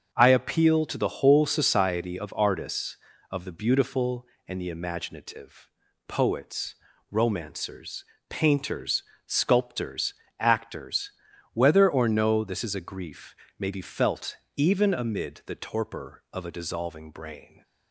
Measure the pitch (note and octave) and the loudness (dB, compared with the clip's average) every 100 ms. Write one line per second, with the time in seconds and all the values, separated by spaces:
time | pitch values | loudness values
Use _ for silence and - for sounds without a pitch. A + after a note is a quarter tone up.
0 | _ - B2 B2+ - - D#3+ D#3+ D#3 A2 | _ 4 6 6 2 2 4 4 0 -2
1 | G#2 - C3+ D3 D3 - C3+ G#2+ F#2+ F2 | -2 4 6 6 4 0 2 2 2 0
2 | F2+ F2+ G#2 - G#2 F2 C#2+ - - - | -4 -6 -6 2 2 2 -4 -8 -10 -14
3 | _ _ _ F#2+ F2+ E2+ A2 C3 B2+ C3+ | _ _ _ -8 -8 -4 2 2 2 -2
4 | B2 B2 _ _ - F#2 F2+ E2 F2 E2+ | -4 -6 _ _ -8 -6 -4 -4 -4 -6
5 | - D#2+ - D2 C#2 - _ _ _ _ | -8 -12 -14 -16 -16 -20 _ _ _ _
6 | - - B2 D2+ - - - - _ _ | -8 0 0 0 -6 -10 -10 -14 _ _
7 | _ G#2 A#2 G2 D2+ D2+ - - - - | _ 0 2 0 -6 -10 -12 -12 -14 -16
8 | - _ _ - D#3 C#3+ - D2 C2 - | -18 _ _ 0 2 2 -2 -8 -4 -6
9 | _ _ _ - - B2 - - D2 C2+ | _ _ _ -4 4 2 2 -8 -6 -6
10 | - - _ _ A2+ A2 - E2+ C2+ - | -8 -10 _ _ 4 4 0 -14 -8 -8
11 | - _ _ - _ A2 C3 F3 G3 C3 | -8 _ _ -20 _ 4 6 6 4 4
12 | A#2 G#2+ A2 A2 G2+ F#2 G#2+ G2 F2 F#2+ | 2 2 2 2 -2 -6 -6 -6 -8 -8
13 | E2+ C#2+ - _ - _ G2 F#2+ - - | -8 -10 -20 _ -20 _ -6 -6 -12 0
14 | A#2+ E2 - - _ - D#3 F#3+ G3+ E3 | 0 0 -10 -14 _ 0 2 4 2 2
15 | A#2 G2+ D2+ C#2+ - F2+ - A2 A2 D#2 | -2 -2 -4 -8 -12 -10 -6 -4 -4 -8
16 | C#2 - _ F#2 F2 E2+ E2 F2 F2 D#2+ | -10 -16 _ -8 -8 -8 -6 -6 -6 -8
17 | D#2 D#2 D#2+ D2+ - D#2+ _ _ _ | -14 -12 -12 -12 -16 -20 _ _ _